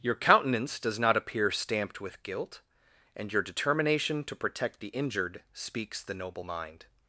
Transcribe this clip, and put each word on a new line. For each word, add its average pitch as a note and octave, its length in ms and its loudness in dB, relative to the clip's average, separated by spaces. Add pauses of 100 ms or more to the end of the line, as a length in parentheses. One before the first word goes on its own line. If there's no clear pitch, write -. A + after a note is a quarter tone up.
Your A#2+ 140 0
countenance C#3 640 4
does A2 180 -2
not A2+ 180 6
appear G#2+ 360 2
stamped - 500 -4
with F#2+ 220 -10
guilt, G2+ 380 -8 (540)
and G#2 160 -6
your G#2 100 4
determination D3+ 840 0
to - 120 -8
protect - 440 -2
the G#2+ 80 -10
injured G2+ 560 -2 (100)
speaks - 480 -8
the - 120 -8
noble F#2 300 -8
mind." E2 440 -8 (220)